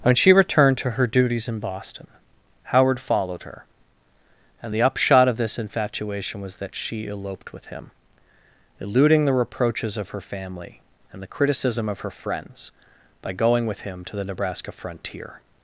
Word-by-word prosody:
When 125 +1 +5
she 185 +9 +8
returned 150 -9 +5
to 125 - -2
her 130 +2 +1
duties 120 -1 +1
in 115 -2 -4
Boston, 95 -2 -8 0.6
Howard 130 0 +4
followed 95 -9 -2
her, - - -15 0.9
and 110 -2 -7
the 110 - 0
upshot 130 0 +6
of 125 - +1
this 115 -1 -1
infatuation 105 -2 -5
was 95 0 -9
that 100 - -9
she 110 -2 -5
eloped 100 -2 -9
with - - -15
him, - - -12 0.9
eluding 145 +9 +4
the 135 - +3
reproaches 120 -3 -1
of 105 - -6
her 100 - -8
family 95 -2 -11 0.3
and 95 - -14
the 95 - -11
criticism 125 -6 0
of 100 - -6
her - - -6
friends - - -8 0.5
by 95 - -6
going 115 +4 +2
with 105 - -5
him 90 -3 -9
to - - -10
the 100 - -3
Nebraska 95 -1 -5
frontier. - - -11
115 Hz, 165 wpm, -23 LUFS, 100-125 Hz, 0.9 s, she